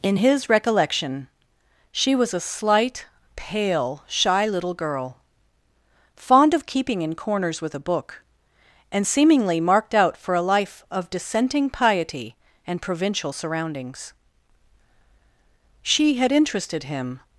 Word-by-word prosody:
In 195 0 +2
his 260 +7 +3
recollection, 160 - +1 0.6
she 270 0 +2
was 245 -6 0
a 180 - -2
slight, 215 +7 0 0.3
pale, 170 -10 -3
shy 195 +2 +2
little 180 -3 -3
girl, 135 -7 -6 1.0
fond 275 +5 +6
of 325 -4 +1
keeping 265 -8 -3
in 160 0 -4
corners 175 -5 -3
with 155 -2 -7
a 140 - -9
book, 170 0 -5 0.7
and 200 +1 -1
seemingly 255 - +4
marked 200 +6 +2
out 205 - +4
for 180 - -3
a 175 - +2
life 200 +2 -1
of 185 -1 -5
dissenting 255 +10 -1
piety 165 - 0 0.3
and 175 0 -5
provincial 185 -5 -3
surroundings. 155 -4 -7 1.7
She 300 -1 +4
had 255 +1 +1
interested 205 - 0
him 130 -2 -8
190 Hz, 125 wpm, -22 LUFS, 160-230 Hz, 1.7 s, fond